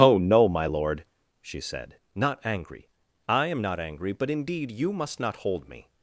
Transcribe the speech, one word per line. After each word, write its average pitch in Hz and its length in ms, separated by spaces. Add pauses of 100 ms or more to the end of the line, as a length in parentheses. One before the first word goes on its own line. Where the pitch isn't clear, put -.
"Oh, 131 140
no, 101 320
my 82 180
lord," 76 380 (380)
she - 180
said; - 380 (180)
"not 127 300
angry. 90 420 (400)
I 135 200
am 156 140
not 90 200
angry, 82 320
but 135 180
indeed 151 400
you 143 220
must 160 260
not 113 160
hold 92 320
me." - 220 (140)